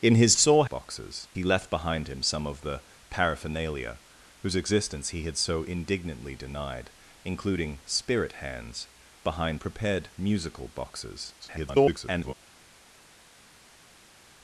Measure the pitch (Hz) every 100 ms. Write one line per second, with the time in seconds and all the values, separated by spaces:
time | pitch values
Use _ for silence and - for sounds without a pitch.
0 | 117 117 117 - - 151 135 64 - -
1 | 50 - - 95 90 92 - 85 82 80
2 | 71 67 - 78 73 71 73 67 - -
3 | - - 87 76 80 80 80 71 58 58
4 | - - - - 98 90 85 104 - 73
5 | 69 85 80 76 - 82 78 87 80 98
6 | 85 65 69 65 67 71 69 64 60 -
7 | - - 95 90 104 92 78 69 - -
8 | - 120 80 - 69 62 58 - - -
9 | - - - 80 82 76 98 - 107 95
10 | - - 95 104 82 - 62 - 64 -
11 | 53 50 - - - 82 73 139 135 -
12 | - 90 76 - - - - - - -
13 | - - - - - - - - - -
14 | - - - -